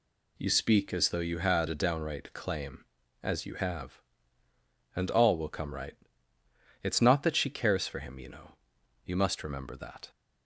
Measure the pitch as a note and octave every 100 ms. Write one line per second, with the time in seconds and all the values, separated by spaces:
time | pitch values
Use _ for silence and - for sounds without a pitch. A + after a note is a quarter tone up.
0 | _ _ _ _ G2 - - G#2+ - F2+
1 | - F2 F2 E2+ F#2+ F2 D#2 D2+ F2+ E2
2 | D#2 D2 - - - D#2 C#2+ D#2 - _
3 | _ _ - E2+ - A2 F#2 E2+ C2 -
4 | _ _ _ _ _ _ _ _ _ -
5 | F#2 A2+ A#2 E2 D#2 - D2 C2+ C2+ -
6 | _ _ _ _ _ _ _ _ G2 -
7 | A#2+ C#3 E3 - C3+ - A2 F#2+ - D2
8 | C2+ C2 C2 - - _ _ _ _ _
9 | - F2+ F#2+ - D2+ C#2 C2+ C2+ A#1+ -
10 | - _ _ _